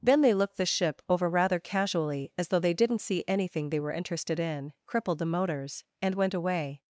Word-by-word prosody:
Then 275 +4 +7
they 255 -6 +7
looked 200 0 0
the 185 - +1
ship 170 -4 +1
over 180 -1 +3
rather 180 +1 +3
casually, 165 -7 -1
as 180 -1 -1
though 180 +1 +3
they 175 0 +2
didn't 230 +3 +2
see 185 -3 -2
anything 180 -6 -1
they 155 0 0
were 150 0 -3
interested 170 -1 -3
in; 150 -3 -4
crippled 190 -8 -1
the 165 - -1
motors; 165 -5 -2 0.2
and 190 0 +1
went 190 0 +1
away. 170 -6 -2
175 Hz, 205 wpm, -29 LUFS, 160-190 Hz, 0.2 s, Then